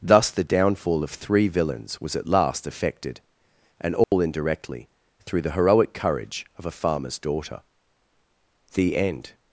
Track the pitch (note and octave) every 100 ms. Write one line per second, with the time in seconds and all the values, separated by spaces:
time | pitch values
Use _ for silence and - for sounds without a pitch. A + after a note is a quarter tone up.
0 | F2 G#2+ A2 - E2+ F#2 G2 G2 F2 E2
1 | D2+ - - G#2 G#2 F2 D#2+ A#1 G#1 -
2 | D#2 - - F#2+ D2 - D2 - E2 -
3 | C#2 B1 _ _ _ _ _ _ E2+ -
4 | A2+ F#2+ E2 D2+ D2+ D#2 - B1+ - _
5 | _ _ - F2+ D2+ D#2+ F2+ A2 - -
6 | F2+ C#2 G#1+ - - - E2+ - E2+ D2
7 | C2 - D2+ D2+ D2 - _ _ _ _
8 | _ _ _ _ _ _ _ - F2+ D2
9 | G2 C#2 - _ _